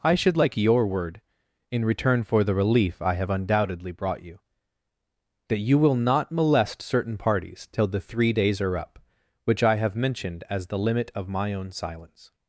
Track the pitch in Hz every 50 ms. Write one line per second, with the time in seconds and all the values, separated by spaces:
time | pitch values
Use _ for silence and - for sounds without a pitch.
0 | - 156 175 175 - 190 165 165 143 131 - 110 104 110 117 123 113 101 95 95
1 | 87 85 82 - _ _ _ _ _ _ _ _ _ _ 123 120 113 110 110 -
2 | - 131 127 120 110 - 117 107 101 104 95 95 98 107 117 123 101 87 - _
3 | - 92 90 85 95 90 98 95 95 92 107 107 104 92 92 85 85 92 85 _
4 | 98 92 87 - 85 85 82 - _ _ _ _ _ _ _ _ _ _ _ _
5 | _ _ _ _ _ _ _ _ _ _ 113 104 104 117 139 147 151 151 135 123
6 | 120 120 131 151 - _ 160 165 160 156 151 127 107 - - - - - - 123
7 | - 117 113 98 - 113 107 92 87 87 85 - - _ - - 110 95 98 95
8 | - - - 117 117 117 110 110 98 104 101 95 98 95 90 85 82 _ _ -
9 | _ _ _ _ _ _ _ _ _ - 113 - 120 113 110 107 110 107 95 113
10 | 123 135 127 - - 92 85 85 - - 101 98 90 - 104 98 101 113 113 120
11 | 117 - _ 104 92 92 98 95 101 104 101 98 95 95 90 - - 82 82 82
12 | 82 - _ _ - _ _ _ _